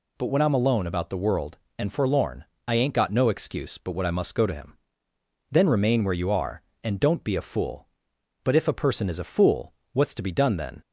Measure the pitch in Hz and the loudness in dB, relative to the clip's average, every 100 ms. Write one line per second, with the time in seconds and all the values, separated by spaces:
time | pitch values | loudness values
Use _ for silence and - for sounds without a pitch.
0 | _ _ 123 139 151 139 127 117 87 90 | _ _ -2 0 2 2 2 2 0 -2
1 | 85 92 101 92 76 - _ - 101 - | -4 -2 0 0 -2 -10 _ -8 -6 -2
2 | 135 143 82 65 - _ - 117 135 127 | 0 2 0 -4 -18 _ -2 0 0 0
3 | 92 110 127 101 - - 67 - - 87 | 0 2 2 0 -4 -6 -8 -8 -6 -2
4 | 90 87 87 - 107 73 - - _ _ | -2 -2 -2 0 0 -2 -12 -20 _ _
5 | _ _ _ _ _ 147 190 110 104 117 | _ _ _ _ _ 2 4 4 2 2
6 | 98 90 90 101 64 - _ _ 113 98 | 0 0 0 0 -2 -8 _ _ -6 0
7 | 143 170 - 90 - 110 73 58 _ _ | 2 0 -2 -4 -2 -4 -4 -6 _ _
8 | _ _ _ _ - 143 - - 143 - | _ _ _ _ 2 2 2 -2 -2 0
9 | 98 85 87 - 185 69 62 _ _ 127 | -2 -4 -6 2 4 2 -6 _ _ -2
10 | 143 - 95 87 135 90 69 - _ | 0 -2 -4 0 0 0 -4 -10 _